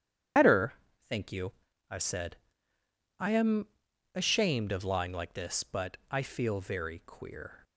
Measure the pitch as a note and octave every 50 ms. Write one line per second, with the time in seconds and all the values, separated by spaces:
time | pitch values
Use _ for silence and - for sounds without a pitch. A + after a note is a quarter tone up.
0 | _ _ _ _ _ _ _ - D4+ G#3 A#2 F#2+ F#2+ C#3 - - _ _ _ _
1 | _ _ B2 G#2 F#2 - - F#2+ F#2 G2 - _ _ _ _ _ _ _ F#2+ F#2+
2 | - - - F2+ F2 E2 - - _ _ _ _ _ _ _ _ _ _ _ _
3 | _ _ _ _ F#3 G3+ A3 A3+ A3+ A3 G#3+ G#3+ G#3 _ _ _ _ _ _ _
4 | _ _ _ F#3 F3+ - - - G#3+ F#3 C#3+ A#2+ G#2+ G2 G#2 F#2 G2+ F#2+ F#2+ F2+
5 | F2+ F2+ F2+ F2 F2 - _ G2 F2 E2+ - - - _ - G2+ F#2 F#2 - -
6 | _ _ - C3+ C3+ - - - B2 A2+ G#2 G2 F#2+ - G2+ F2+ E2 D#2+ E2 E2+
7 | _ - - - - - - - - - - - _ _ _